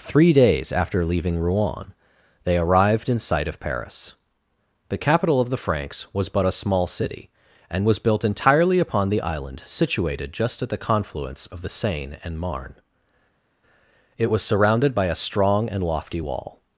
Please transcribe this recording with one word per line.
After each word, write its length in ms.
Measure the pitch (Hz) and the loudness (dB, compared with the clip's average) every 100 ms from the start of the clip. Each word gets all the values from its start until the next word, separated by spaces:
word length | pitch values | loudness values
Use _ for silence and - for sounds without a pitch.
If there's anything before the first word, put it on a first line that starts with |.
Three 300 | - 147 170 | 2 4 6
days 400 | 139 120 73 - | 8 6 4 0
after 320 | 87 90 92 | -2 0 0
leaving 340 | 85 87 85 85 | 0 0 -2 -2
Rouen 540 | 85 98 101 - 95 _ _ _ _ _ | 0 0 -2 -4 -14 _ _ _ _ _
they 140 | - 87 | 0 0
arrived 500 | 85 92 101 113 - | 4 4 4 2 0
in 100 | 120 | -2
sight 300 | - 78 76 | 0 0 -2
of 140 | - | -6
Paris. 540 | 78 62 52 - - - _ _ _ _ _ _ _ | -6 -6 -8 -8 -10 -12 _ _ _ _ _ _ _
The 80 | - | -4
capital 420 | - 165 175 135 | 0 2 2 2
of 120 | 120 | 0
the 100 | 127 | -2
Franks 520 | - 78 69 - - | -2 -4 -4 -8 -6
was 140 | 101 92 | -4 -2
but 180 | 101 | 0
a 60 | 92 | 0
small 340 | - 101 95 | 0 0 0
city, 440 | 90 - - - - _ _ _ _ | 0 -2 -4 -6 -16 _ _ _ _
and 160 | 90 | 0
was 140 | 104 110 | 2 2
built 260 | 117 107 | 2 0
entirely 540 | 107 104 139 147 175 185 | 0 2 2 4 2 0
upon 280 | 170 104 98 | 0 0 0
the 140 | 107 | 0
island 420 | - 156 67 67 | -2 -6 -8 -12
situated 680 | - - 165 - 82 69 71 | -6 -2 0 0 -2 -4 -8
just 280 | - 113 - | -4 -4 -4
at 60 | 127 | -6
the 160 | 104 | -6
confluence 600 | - 107 101 - 67 67 - | 0 0 0 -6 -8 -6 -8
of 140 | 87 | -8
the 80 | - | -2
Seine 480 | - 110 80 69 71 | 0 0 -4 -8 -10
and 140 | 85 80 | -10 -6
Marne. 360 | 90 67 65 - _ _ _ _ _ _ _ _ _ _ _ _ _ - | -6 -6 -10 -20 _ _ _ _ _ _ _ _ _ _ _ _ _ -2
It 120 | 113 | 0
was 140 | 104 | 2
surrounded 500 | - 101 104 113 139 | 2 4 4 4 2
by 120 | 113 92 | 2 0
a 100 | 80 | 0
strong 520 | - 104 98 101 113 | 0 2 2 2 0
and 140 | 98 | -2
lofty 400 | 87 78 - 85 | -2 -2 -4 -6
wall. 400 | 76 65 - - _ | -6 -8 -10 -20 _